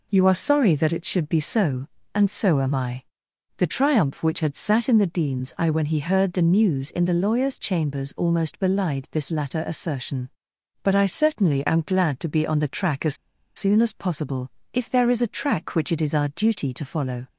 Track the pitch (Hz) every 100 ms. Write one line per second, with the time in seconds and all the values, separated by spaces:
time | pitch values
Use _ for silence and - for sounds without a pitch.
0 | _ 190 185 185 - 294 233 147 156 165
1 | - 185 151 160 - 233 170 127 139 -
2 | - 208 202 - 202 143 135 135 127 127
3 | _ _ _ _ _ - 170 - 277 269
4 | 143 - 160 156 156 - - 220 233 220
5 | 190 180 147 131 127 - 165 156 151 156
6 | 151 190 190 185 170 196 214 139 139 -
7 | 175 170 202 233 269 - - 175 151 139
8 | 139 - 175 170 160 - 190 196 180 135
9 | 135 156 - 156 139 160 160 165 175 135
10 | - 135 127 _ _ _ _ _ 196 196
11 | 196 - 302 - 185 139 143 165 - 185
12 | 170 135 151 156 156 151 147 - 180 139
13 | 156 - _ _ _ - 196 208 233 -
14 | 185 160 135 131 131 - - - - 254
15 | 240 233 233 - 294 233 - 170 151 160
16 | 151 151 147 - 220 214 135 123 135 160
17 | 131 123 131